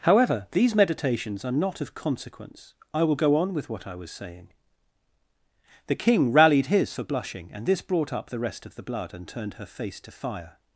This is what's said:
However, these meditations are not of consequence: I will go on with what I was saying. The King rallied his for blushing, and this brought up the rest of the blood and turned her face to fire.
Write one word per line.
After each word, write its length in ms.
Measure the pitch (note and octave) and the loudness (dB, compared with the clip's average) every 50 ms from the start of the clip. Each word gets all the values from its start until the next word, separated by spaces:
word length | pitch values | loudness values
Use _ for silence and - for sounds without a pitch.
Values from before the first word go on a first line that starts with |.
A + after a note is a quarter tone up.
However, 460 | - E3 F#3+ A3+ B3+ F3+ C3+ G#2 F#2+ _ | 6 6 6 6 6 4 2 -2 -2 _
these 220 | - F#3 A#3 B3 G#3 | 2 2 2 4 6
meditations 720 | G#3+ G3+ E3 D#3+ - - C3+ A#2+ A#2 - A2 G2+ G2 - | 4 4 4 2 -2 0 0 0 -2 -2 -6 -6 -6 -4
are 60 | B2+ | -2
not 280 | B2 C#3+ F3+ G3 - - | 0 0 0 -2 -2 -6
of 140 | C#3 - _ | -8 -8 _
consequence: 800 | - - D#3 C3 - - - - - G#2+ - - - - - _ _ _ _ - | -6 -4 -4 -4 -4 -6 -14 -14 -16 -18 -18 -18 -20 -20 -20 _ _ _ _ -2
I 100 | D#3 E3 | 0 2
will 120 | D#3+ D3+ | 2 2
go 200 | - D#3+ D3 D3 | 2 4 4 4
on 180 | D3+ F3+ G3 F#3+ | 4 2 0 -2
with 160 | D#3 C3 - | -6 -4 -6
what 160 | A#2 F#2+ - | -8 -8 -8
I 80 | G2+ F2+ | -10 -10
was 180 | F2+ F2+ E2+ | -10 -10 -12
saying. 380 | - - G2+ F2+ F2 F2+ F2+ F#2 _ _ _ _ _ _ _ _ _ _ _ _ _ _ _ _ _ _ _ _ _ _ _ _ - - _ | -12 -12 -12 -12 -12 -14 -18 -20 _ _ _ _ _ _ _ _ _ _ _ _ _ _ _ _ _ _ _ _ _ _ _ _ -20 -20 _
The 80 | - C#3 | -4 -4
King 360 | - - A#3 A#3+ G3 C#3 A#2+ | 2 2 4 4 4 4 6
rallied 360 | A#2 D3 D#3+ D#3+ D3+ C#3 B2+ | 8 8 8 8 6 4 2
his 260 | B2 F#3+ G3 C#3+ - | 2 2 2 2 0
for 120 | - - A#2 | -4 -8 -6
blushing, 460 | - D3 B2 G#2 - - F#2 E2 F#2+ G2+ | -4 -4 -4 -4 -6 -10 -12 -12 -12 -12
and 120 | G#2 A2+ | -6 0
this 160 | D#3+ F#3+ F#3 | 0 0 0
brought 320 | - - F#3 E3+ D3+ - C3+ | 0 -2 -2 -2 0 -2 -4
up 180 | G#2+ - - | -8 -6 -6
the 100 | B2+ A#2 | -6 -4
rest 280 | A#2+ A2+ - - - | -4 -4 -6 -6 -16
of 80 | G#2 - | -14 -14
the 80 | - | -10
blood 320 | G2+ - B2 A2 F#2 E2+ - | -8 -6 -6 -6 -6 -8 -8
and 120 | F2+ F2+ | -12 -12
turned 280 | - - A#2+ G#2+ G#2 - | -10 -8 -8 -8 -8 -8
her 100 | - G#2 | -10 -14
face 340 | - - - B2 G2+ - - | -14 -8 -8 -8 -8 -8 -10
to 100 | - G#2+ | -18 -18
fire. 480 | - - - C3 G#2+ F#2 E2+ E2 - _ _ _ _ | -14 -8 -8 -6 -6 -8 -10 -12 -20 _ _ _ _